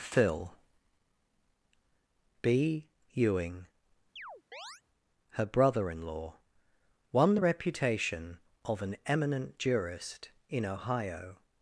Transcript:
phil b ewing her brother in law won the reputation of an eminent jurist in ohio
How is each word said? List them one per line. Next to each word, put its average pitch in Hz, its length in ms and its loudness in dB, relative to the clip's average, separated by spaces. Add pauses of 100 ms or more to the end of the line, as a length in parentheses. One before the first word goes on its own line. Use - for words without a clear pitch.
phil 90 540 2 (1900)
b 151 480 2 (240)
ewing 90 540 2 (1600)
her 110 140 -2
brother 113 460 2
in 82 100 -8
law 80 360 -8 (760)
won 170 240 6
the 202 80 2
reputation 117 1000 -2 (260)
of 104 200 -4
an 98 120 -4 (120)
eminent 139 500 -2
jurist 90 720 -4 (200)
in 120 160 -2
ohio 95 720 -4 (240)